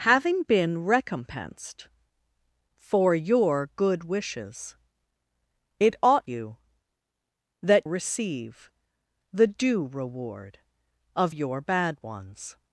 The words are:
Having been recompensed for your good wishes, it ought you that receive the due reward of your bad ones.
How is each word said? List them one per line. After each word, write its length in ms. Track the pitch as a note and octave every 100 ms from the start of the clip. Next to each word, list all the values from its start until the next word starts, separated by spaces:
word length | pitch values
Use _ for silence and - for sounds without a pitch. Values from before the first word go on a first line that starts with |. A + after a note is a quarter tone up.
Having 440 | A3+ C4 F4 F#4 E4
been 360 | G#3 E3+ E3+
recompensed 1040 | F3 B3 - D3 A#2+ B2+ E2 - - - - _ _ _ _ _ _ _ _
for 380 | _ _ G3+ F#3
your 560 | E3+ D#3+ B3 F#3+ C#3+ C#3+
good 280 | - G3 F3
wishes, 720 | E3 G3 - A#2+ G2+ - - - _ _ _ _ _ _ _ _ _ _
it 160 | A3 -
ought 240 | B3 C#4 -
you 280 | A#2+ A2 A2+ _ _ _ _ _ _ _ _ _ _
that 280 | F3 G3+
receive 880 | D#3 F3+ - - G#3+ C3 A2 - - _ _ _ _ _ _
the 120 | F#3 A3
due 440 | G3+ B3+ A3+ C3+
reward 680 | C3+ B2+ B2+ A#2+ G2+ G2 - _ _ _ _ _ -
of 180 | F3+
your 280 | D#3 C#3 C3
bad 360 | C#3+ F#3 E3+ D3+
ones. 540 | A2+ G#2 F#2+ G2 - - _